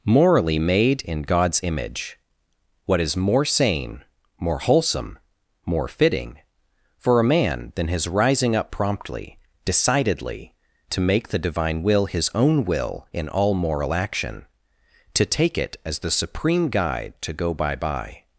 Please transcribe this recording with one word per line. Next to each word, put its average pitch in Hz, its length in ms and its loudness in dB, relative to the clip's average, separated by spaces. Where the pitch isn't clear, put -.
Morally 113 520 6
made 101 460 2
in 78 180 -4
God's 87 400 2
image, 71 560 -6
what 92 120 4
is 80 160 -2
more 101 300 2
sane, 73 560 -2
more 82 180 0
wholesome, 120 640 0
more 80 240 -2
fitting, 71 520 0
for 123 220 4
a 117 100 4
man 80 460 0
than 85 120 0
his 82 200 -2
rising 117 480 2
up - 160 -2
promptly, - 680 -6
decidedly, 95 880 -2
to - 140 -2
make 95 260 2
the 98 100 -2
Divine 80 440 -2
Will 101 240 2
his 85 280 -2
own 147 300 2
will 65 480 -4
in 80 160 -6
all 101 260 0
moral 78 380 0
action, 90 540 -6
to 104 140 0
take - 320 -2
it - 260 -4
as 78 140 -6
the 82 120 -6
supreme 165 600 -2
guide 67 500 -2
to - 140 -8
go 85 180 -2
by 76 240 -2
by? 67 460 -6